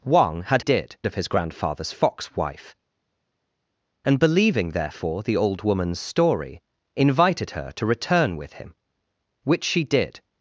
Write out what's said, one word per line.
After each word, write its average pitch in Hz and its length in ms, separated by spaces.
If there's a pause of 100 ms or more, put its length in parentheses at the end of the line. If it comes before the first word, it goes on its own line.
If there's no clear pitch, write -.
Wang 110 400
had 131 180
did - 460
of 95 100
his 92 120
grandfather's 82 640
fox - 440
wife, 73 400 (1300)
and 139 140
believing 160 520
therefore 82 520
the 107 140
old 98 260
woman's 90 360
story, 92 640 (340)
invited 143 560
her 67 240
to - 100
return 117 520
with 73 160
him, - 200 (680)
which 160 220
she 170 180
did. 113 380 (200)